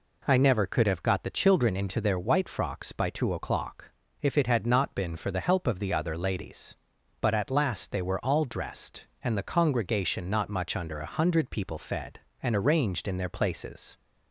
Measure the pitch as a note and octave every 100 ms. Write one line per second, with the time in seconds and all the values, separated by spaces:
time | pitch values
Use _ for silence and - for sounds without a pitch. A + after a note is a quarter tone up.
0 | _ _ - B2+ C3+ A2 G2 - G#2 F#2
1 | - G2 F#2 - F#3+ F3+ A#2+ F#2+ G2 B2
2 | G2+ F#2 G2 D#3+ F3+ - D#2+ C2+ - -
3 | F#2 - A2 F2 - G2 B1 - - _
4 | _ _ C#3+ C#3+ A#2+ A#2+ A2 B2 - -
5 | F2 E2 G2 F2+ - F#3 B2+ F#2 G2 E2
6 | D#2+ D#2+ F#2+ F#2 - - - - _ _
7 | _ _ A2+ G#2+ G2+ C3+ C#3+ G#2+ - G2
8 | F2+ F#2+ B2+ D3 C#3 A#2+ B2+ - - -
9 | - _ B2+ G#2+ - E3+ E3 B2+ F#2 G#2+
10 | F#2 - F#2 G#2+ F#2 G2 F2 - E2 D2+
11 | D#2 - E3+ E3 C3+ - F#2 D#2 - E2+
12 | C2 - _ _ B2 G#2+ A2 E3 A2+ F2+
13 | - F#2 F2+ - G2+ - - - - -
14 | _ _ _